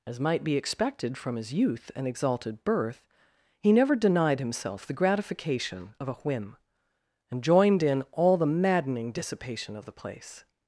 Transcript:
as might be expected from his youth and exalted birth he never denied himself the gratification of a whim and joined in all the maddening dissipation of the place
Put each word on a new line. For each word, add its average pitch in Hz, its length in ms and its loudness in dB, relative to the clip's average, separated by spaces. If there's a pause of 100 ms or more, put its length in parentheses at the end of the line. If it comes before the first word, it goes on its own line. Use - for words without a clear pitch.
as 120 140 -10
might 156 240 0
be 151 140 0
expected 135 600 -4
from 123 180 -6
his 113 180 -8
youth 143 420 0
and 135 120 -4
exalted 123 560 -4
birth 135 440 -2 (540)
he 208 100 4
never 262 240 6
denied 175 440 4
himself 117 460 -6
the - 80 -8
gratification 139 1040 -2
of 131 100 -6
a 131 60 -6
whim 123 420 -6 (760)
and 123 120 -6
joined 185 400 6
in 135 200 2 (100)
all 180 240 4
the 165 100 2
maddening 147 640 0
dissipation - 640 -8
of 107 100 -12
the 104 80 -16
place - 520 -14 (220)